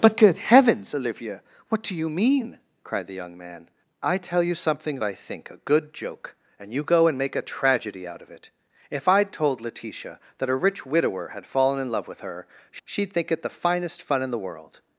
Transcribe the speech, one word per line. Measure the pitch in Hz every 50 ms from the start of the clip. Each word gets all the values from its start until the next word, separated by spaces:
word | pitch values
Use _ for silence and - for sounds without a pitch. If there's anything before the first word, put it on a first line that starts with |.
"But, | - 220 220
good | - 220 196 165 -
heavens, | - - 233 262 254 247 160 104 98 - -
Olivia, | 143 123 120 104 - 120 107 98 98 _ _ _ - _ _
what | 226 214 214
do | - 185
you | 165 160 160
mean?" | 151 170 214 254 285 277 226 101 80 - _ _ _ _ _
cried | - 113 101 90
the | 92 95
young | 92 90 87 87
man. | 87 87 87 87 85 85 _ _ _ _ _ _ _
"I | - 147 175
tell | 190 185 - 175 180
you | 175 175 175
something | 165 - 160 147 - - 156 143 131
I | 110 104 98
think | - - - 104 82 - -
a | -
good | - _ - 147 156 151 143 -
joke, | - 113 92 80 _ - - - _ _ _ _ _
and | 101 101
you | 117 135 151
go | - 170 165 165
and | 165 143
make | 131 135 135 -
a | 139
tragedy | - - - - 139 135 131 117 - 107 92 95 90
out | 87 87 82
of | 82 82
it. | 82 - - - _ _ _ _ _ _ _ _
If | 147 139 -
I'd | 185 190 202 208 196
told | - - 156 147 131 123
Letitia | 113 117 - - - 110 95 - - 92 82 - _ - _
that | _ 127 123
a | 131
rich | 131 160 196 196 - -
widower | 131 139 170 143 117 95 92 87 82
had | - 104 92
fallen | - - 135 131 135 139 139
in | 135 123
love | 113 107 95
with | - 87 -
her, | - 95 87 87 90 _ - - _ _ - - _
she'd | - - - 202 190
think | - 170 165 -
it | 170 156
the | - 117
finest | - - - 175 175 180 175 165 - - -
fun | - 143 131
in | 131 131
the | 123
world." | 110 95 92 82 78 78 - - - _ _ _